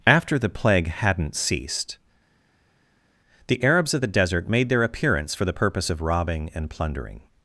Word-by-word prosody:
After 155 -1 +6
the 110 -4 -1
plague 95 -7 +2
hadn't 85 -2 -1
ceased, - - -2 1.5
the 125 0 0
Arabs 155 +2 +4
of 150 - 0
the 130 - -1
desert 95 -2 +1
made 120 +3 +3
their 120 -2 +3
appearance 75 -9 0
for - - -2
the - - -2
purpose - - -1
of 85 -3 -4
robbing 85 -1 -2
and 80 -2 -7
plundering. 80 -2 -7
95 Hz, 160 wpm, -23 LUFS, 80-125 Hz, 1.5 s, After